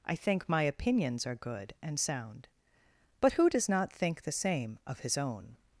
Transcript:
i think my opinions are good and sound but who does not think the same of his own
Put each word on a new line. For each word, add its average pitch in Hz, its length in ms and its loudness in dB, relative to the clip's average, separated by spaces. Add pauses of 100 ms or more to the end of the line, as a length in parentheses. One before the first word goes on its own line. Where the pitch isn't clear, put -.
i 165 100 0
think 190 340 0
my 160 140 4
opinions 147 640 0
are 123 80 -4
good 104 460 -8
and 151 180 -4
sound 120 480 -6 (720)
but 269 140 6
who 339 160 6
does 247 200 2
not 190 240 2
think 170 300 -2
the 156 80 -4
same 127 560 -2
of 135 120 -8
his - 180 -2
own 117 400 -6 (220)